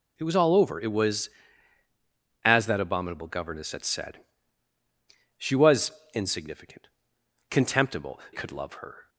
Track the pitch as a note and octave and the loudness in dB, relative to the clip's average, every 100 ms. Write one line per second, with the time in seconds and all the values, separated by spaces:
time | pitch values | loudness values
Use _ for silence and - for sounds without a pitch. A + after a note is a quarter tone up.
0 | _ _ D#3+ F#3 E3 F#3 C#3 E2 A2 G#2+ | _ _ 0 4 6 6 4 0 -2 2
1 | A2 G#2 - _ _ _ _ _ _ _ | 0 0 -8 _ _ _ _ _ _ _
2 | _ _ _ _ A2+ A#2 A2 G2+ F2+ F#2 | _ _ _ _ 4 4 4 -2 0 -2
3 | F2+ D#2 E2 F2 E2+ D#2 D2+ C#2+ - - | -4 -10 -8 -8 -8 -10 -10 -10 -6 -8
4 | - - _ _ _ _ _ _ _ _ | -8 -16 _ _ _ _ _ _ _ _
5 | _ _ _ _ - C3+ D#3 C3 - - | _ _ _ _ -2 4 6 4 -2 -10
6 | _ A2+ F#2 - D2+ D2+ - - _ _ | _ -6 -4 -6 -8 -14 -16 -20 _ _
7 | _ _ _ _ _ C#3+ B2+ C3 C#3 F2 | _ _ _ _ _ 0 2 0 0 -4
8 | C#2 - - - - C#2 C#2+ - - - | -10 -14 -14 -12 -10 -10 -12 -12 -16 -18
9 | _ | _